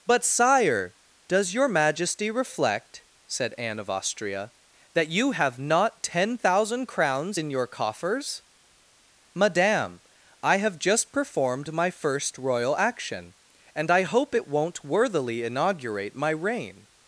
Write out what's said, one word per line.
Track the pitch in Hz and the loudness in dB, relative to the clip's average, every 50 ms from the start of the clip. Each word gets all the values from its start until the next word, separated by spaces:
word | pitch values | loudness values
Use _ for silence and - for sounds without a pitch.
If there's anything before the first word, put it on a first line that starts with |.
| _ | _
"But, | - 240 240 - | 4 2 4 4
sire, | - - - 240 254 277 269 226 156 120 101 92 90 _ _ _ _ _ _ _ | 0 2 4 4 6 6 6 6 4 2 2 -2 -4 _ _ _ _ _ _ _
does | - 180 190 202 180 180 | 0 2 2 2 2 0
your | 240 269 | 0 0
majesty | 254 196 160 151 151 151 156 175 170 - - 208 214 | 2 4 4 4 4 2 0 -2 -4 -2 -4 -4 -2
reflect," | 220 247 254 - - - 143 117 101 117 - _ - - - _ _ _ _ | -2 -2 -4 -4 -2 0 2 2 2 0 -4 _ -20 -20 -20 _ _ _ _
said | - - - 127 113 - | -10 -4 -4 -4 -4 -4
Anne | - 120 113 107 110 | -6 -6 -6 -6 -6
of | 101 101 | -4 -4
Austria, | 95 95 - - - - 110 101 98 98 101 113 _ _ _ _ _ _ - _ _ | -4 -2 -2 -6 -6 -4 -6 -6 -4 -6 -6 -8 _ _ _ _ _ _ -20 _ _
"that | 170 165 156 | -2 0 0
you | 165 196 254 285 | 0 0 0 0
have | 208 165 156 135 120 | 2 2 0 0 0
not | 123 139 147 156 170 202 233 - _ - | -4 -2 2 2 2 2 0 -2 _ -10
ten | - - 175 190 220 247 | -4 -2 0 0 0 -2
thousand | 226 - 190 180 202 220 208 233 247 262 | 0 0 2 2 2 0 0 -4 -6 -6
crowns | - - - 165 143 131 135 156 190 208 | -6 0 0 2 2 2 -2 -2 -4 -4
in | 175 156 147 | -4 -4 -2
your | 135 131 123 | -2 -2 -2
coffers?" | - - - 123 107 110 - - 175 226 269 294 - - - _ _ _ _ _ _ _ _ _ _ _ _ _ _ _ _ _ _ | -4 -4 -2 -2 -2 -2 -4 -4 -4 -4 -4 -4 -8 -10 -10 _ _ _ _ _ _ _ _ _ _ _ _ _ _ _ _ _ _
"Madame, | _ 175 202 214 160 175 180 208 214 165 117 90 87 87 _ _ _ _ _ _ _ _ | _ 2 2 2 4 4 2 4 2 2 0 -2 -6 -16 _ _ _ _ _ _ _ _
I | - 147 175 | 2 2 2
have | 196 208 220 185 147 | 4 2 -2 -2 0
just | - 175 208 226 - _ | 2 2 2 2 0 _
performed | - 277 285 - - 160 135 127 123 135 147 160 | -4 -4 -4 -2 -2 0 0 0 0 -2 -6 -6
my | 156 160 175 180 | -2 -2 -2 -2
first | - - - 147 135 139 - - - | -2 -2 -2 -2 -2 -2 -4 -6 -8
royal | - 127 135 123 120 120 131 151 | -4 -2 0 0 2 2 0 0
action, | - 196 233 240 - - - - 92 87 87 - _ _ _ _ _ _ - _ | 2 0 0 -2 -4 -10 -8 -8 -10 -10 -16 -20 _ _ _ _ _ _ -10 _
and | 147 156 165 | -4 2 2
I | 175 185 | 4 2
hope | 185 156 196 247 294 - - | 2 2 2 2 2 2 -2
it | 156 - 143 | -2 -2 0
won't | 139 147 151 175 175 - | 0 0 0 0 -4 -10
worthily | - 139 147 202 247 262 190 151 131 120 117 117 117 | -6 -2 2 2 2 2 2 -2 -2 -2 -4 -4 -4
inaugurate | 117 120 131 156 190 202 160 127 117 107 101 98 104 - | -4 -2 0 0 0 0 -2 -6 -6 -4 -4 -4 -6 -6
my | 131 147 156 | -4 -2 -2
reign." | 160 156 165 208 247 220 135 95 95 98 104 _ _ _ _ | -2 -2 -2 -4 -4 -4 -8 -10 -14 -18 -20 _ _ _ _